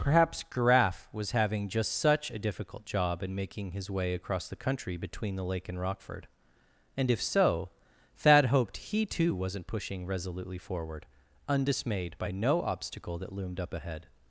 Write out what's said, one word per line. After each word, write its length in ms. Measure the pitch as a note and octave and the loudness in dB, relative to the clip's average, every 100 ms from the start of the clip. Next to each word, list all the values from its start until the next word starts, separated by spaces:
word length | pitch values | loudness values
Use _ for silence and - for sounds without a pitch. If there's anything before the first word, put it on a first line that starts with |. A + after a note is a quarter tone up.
Perhaps 440 | C#3 E3 E3 - - | 6 6 6 0 -8
Giraffe 560 | - A#2+ B2+ G2+ - - | 2 6 6 4 0 -10
was 160 | G#2+ G#2 | -6 -2
having 400 | A#2 G#2 G#2 G2+ | 0 2 0 0
just 260 | A2+ A2 | 0 0
such 360 | - D3+ D3 - | 2 4 2 0
a 80 | A2+ | -2
difficult 460 | G#2 - G#2 - | -2 -2 -8 -10
job 360 | - G2+ F2+ F2 | -4 0 0 0
in 140 | F#2 | -2
making 340 | F#2+ G2 - G2 | -4 -4 -6 -6
his 180 | F#2 F#2+ | -6 -4
way 280 | F#2+ F#2 | 0 0
across 320 | F2+ - F#2+ - | -2 -2 -4 -4
the 80 | |
country 420 | - - C3+ - F2 | -4 -2 -2 -4 -4
between 380 | F#2 - G#2+ | -6 -4 -4
the 100 | F#2+ | -2
lake 240 | F#2 F#2 - | -2 -2 -4
and 100 | F2+ | -4
Rockford; 460 | F#2 G2 - F2 - _ _ _ _ _ _ - | -2 -4 -8 -12 -14 _ _ _ _ _ _ -2
and 140 | B2+ | 0
if 100 | A#2 | 0
so, 480 | - G3 E3 E2+ F2 _ _ _ _ _ | 2 4 4 4 -4 _ _ _ _ _
Thad 280 | D3+ D3 | 8 8
hoped 320 | C3 C3+ A#2 - | 8 2 2 -6
he 280 | - G#3+ | -4 -2
too 300 | G#3+ - E3+ | -2 0 0
wasn't 320 | F2+ F#2 F#2+ - | 2 -2 -4 -6
pushing 400 | A#2 - F#2+ F2+ | -6 -4 -6 -2
resolutely 500 | F#2+ F#2 F2 F2+ F2+ | -2 -2 -6 -6 -8
forward, 480 | - F2+ D#2+ D#2 - _ _ _ - | -4 -4 -4 -8 -12 _ _ _ -2
undismayed 680 | C#3 C3+ - A#2+ G2+ F2 - | 0 2 -2 -2 -2 -4 -6
by 140 | G#2+ | -6
no 320 | F#2+ A#2 E3+ | -2 0 0
obstacle 560 | A2 F#2 - - - E2+ | 0 -4 -6 -10 -6 -6
that 120 | F#2 | -6
loomed 280 | G2 F#2 F2+ | -6 -6 -4
up 160 | F2 | -4
ahead. 320 | E2+ F2 D#2+ - _ _ | -6 -6 -8 -10 _ _